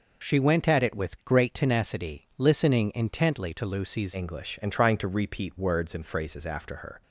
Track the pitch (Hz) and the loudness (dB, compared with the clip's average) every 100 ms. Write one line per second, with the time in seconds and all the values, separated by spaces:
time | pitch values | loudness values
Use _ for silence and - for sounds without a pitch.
0 | _ _ - 143 139 165 165 147 120 107 | _ _ 0 2 4 4 4 4 2 0
1 | 92 - - 127 123 - 135 117 110 98 | -6 -6 4 4 4 0 2 2 0 -4
2 | 85 71 _ - 135 151 156 123 104 - | -6 -10 _ 2 4 4 4 4 2 0
3 | 113 - 165 147 90 - 104 98 95 - | -4 0 0 0 -6 -4 -4 -4 -4 -4
4 | 98 95 87 78 - - 104 - 117 107 | -4 -4 -6 -8 -10 -6 -6 2 2 2
5 | 98 98 101 - 98 - 95 85 85 87 | 0 -2 -4 -4 -8 -4 0 0 -2 -8
6 | 82 87 78 - 80 73 - - - - | -6 -6 -6 -8 -8 -8 -10 -14 -14 -18
7 | _ | _